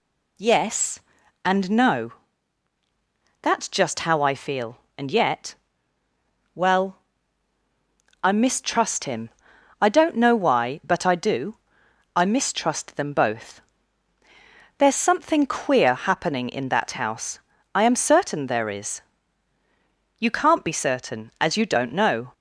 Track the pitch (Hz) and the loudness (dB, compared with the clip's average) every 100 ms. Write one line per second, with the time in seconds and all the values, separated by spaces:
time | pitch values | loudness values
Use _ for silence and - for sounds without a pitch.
0 | _ _ _ _ 214 190 202 - - - | _ _ _ _ 2 2 2 -4 -4 -6
1 | _ _ _ _ 180 196 185 220 254 135 | _ _ _ _ 0 0 2 2 2 0
2 | 113 - _ _ _ _ _ _ _ _ | -6 -14 _ _ _ _ _ _ _ _
3 | _ _ _ _ 302 381 - - 175 - | _ _ _ _ -2 -2 -4 0 0 0
4 | 170 160 143 135 - 135 113 - _ - | -2 2 2 -2 -6 -6 -8 -12 _ -12
5 | 139 202 165 - - - _ _ _ _ | -4 0 0 -4 -10 -18 _ _ _ _
6 | _ _ _ _ _ - 185 190 190 - | _ _ _ _ _ -2 0 2 0 -8
7 | _ _ _ _ _ _ _ _ _ _ | _ _ _ _ _ _ _ _ _ _
8 | _ _ 185 208 254 - - - 220 - | _ _ 0 2 0 -2 -4 -2 -2 -4
9 | - 113 113 _ _ _ _ _ 208 302 | -6 -8 -10 _ _ _ _ _ 2 4
10 | 330 226 240 233 170 120 120 143 - 175 | 2 4 4 4 2 2 0 -6 -2 0
11 | 185 180 220 127 165 - _ _ _ _ | 2 0 0 -2 -4 -12 _ _ _ _
12 | _ 175 180 247 - - 165 151 - - | _ 0 0 0 -2 -4 -4 -4 -10 -8
13 | 147 143 120 113 - - _ _ _ _ | -4 0 0 -2 -14 -20 _ _ _ _
14 | _ _ _ - - - - _ 277 269 | _ _ _ -20 -20 -20 -20 _ 2 4
15 | - 359 - 311 277 - - 269 135 127 | 0 0 0 0 0 -2 2 4 4 2
16 | - 185 175 135 123 - 131 120 - - | -2 -2 -2 -4 -6 -6 -2 -2 -2 -6
17 | 113 110 - - _ _ _ 190 226 247 | -6 -6 -10 -12 _ _ _ 0 2 2
18 | - 311 - 160 131 120 110 101 104 - | 4 4 4 -6 -2 -2 -2 -6 -8 -12
19 | _ _ _ _ _ _ _ _ _ _ | _ _ _ _ _ _ _ _ _ _
20 | _ _ 226 - 302 320 170 151 147 127 | _ _ -4 2 2 2 0 -4 -2 -4
21 | - 110 110 _ 160 196 220 - 123 151 | -6 -12 -12 _ -2 0 0 0 0 0
22 | 214 117 127 _ | 0 0 -6 _